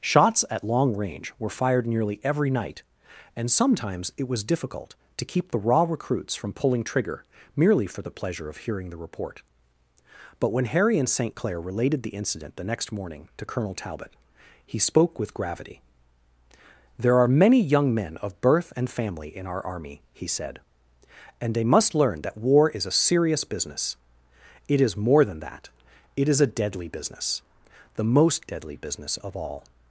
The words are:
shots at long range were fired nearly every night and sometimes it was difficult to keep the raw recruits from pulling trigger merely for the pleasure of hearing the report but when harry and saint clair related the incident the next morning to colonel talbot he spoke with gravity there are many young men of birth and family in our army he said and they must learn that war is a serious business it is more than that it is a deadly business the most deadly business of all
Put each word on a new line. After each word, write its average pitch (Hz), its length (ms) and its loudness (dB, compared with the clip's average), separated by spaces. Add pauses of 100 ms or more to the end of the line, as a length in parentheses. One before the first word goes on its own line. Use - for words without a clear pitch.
shots 190 460 6
at 110 140 -4
long 117 340 2
range 95 400 -6
were 107 140 -6
fired 127 340 0
nearly 113 380 -2
every 147 260 0
night 117 320 -2 (540)
and 120 160 -4
sometimes 107 680 0
it 135 100 -4
was 120 160 -4
difficult - 520 -4 (220)
to - 80 -6
keep - 260 -4
the 117 80 0
raw 120 240 4
recruits 139 520 -4
from 101 180 -8
pulling 127 300 0
trigger 90 400 -4 (320)
merely 160 300 4
for - 160 -10
the 85 80 -10
pleasure 82 400 -8
of 76 80 -14
hearing 95 320 -6
the 85 80 -12
report 82 460 -10 (960)
but 113 120 0
when 127 140 0
harry 185 320 2
and 135 100 0
saint - 280 -2
clair 90 260 -4
related 117 400 0
the 107 140 -8
incident 98 400 -8
the 90 80 -10
next 110 280 -6
morning 87 460 -10
to - 80 -10
colonel 101 300 -4
talbot - 380 -10 (520)
he - 140 -8
spoke - 400 4
with 110 160 -4
gravity - 460 -8 (1160)
there 123 220 4
are 123 80 6
many 196 340 6
young 143 320 2
men 95 240 -4
of - 240 -8
birth 156 340 2
and 123 140 -2
family 82 460 -6
in 95 100 -10
our 92 180 -6
army 80 380 -10 (120)
he 90 140 -10
said - 340 -6 (800)
and 113 140 -2
they 117 100 0
must 131 300 4
learn 110 300 2
that - 140 -8
war 139 340 6
is 98 160 -6
a 95 100 -2
serious 165 460 2
business - 540 -6 (720)
it 143 140 2
is 104 160 2
more 123 260 6
than 87 180 -2
that - 280 -14 (480)
it 139 100 2
is 147 140 4
a 123 140 2
deadly 95 320 -2
business - 560 -8 (540)
the 110 140 0
most 156 360 4
deadly 76 300 -10
business 73 400 -8
of 95 180 -10
all 71 280 -8 (260)